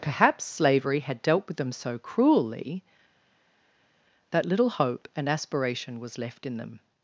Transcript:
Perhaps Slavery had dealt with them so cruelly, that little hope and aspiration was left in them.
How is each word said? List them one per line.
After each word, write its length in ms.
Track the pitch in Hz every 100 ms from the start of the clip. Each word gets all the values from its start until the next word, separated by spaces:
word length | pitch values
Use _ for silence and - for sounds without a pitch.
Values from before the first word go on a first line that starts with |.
Perhaps 420 | 151 131 233 -
Slavery 580 | - - 143 139 139 143
had 200 | 139 120
dealt 260 | - 175 -
with 100 | 165
them 140 | 131
so 260 | - 131 120
cruelly, 840 | - - 277 285 113 117 123 185 _ _ _ _ _ _ _ _ _ _ _ _ _ _ _
that 140 | 170 170
little 240 | 190 247
hope 380 | - 131 123 - -
and 120 | 143
aspiration 720 | 151 - 147 127 120 - 117
was 180 | 117 123
left 280 | 117 - 135
in 120 | 117
them. 220 | 113 113 _ _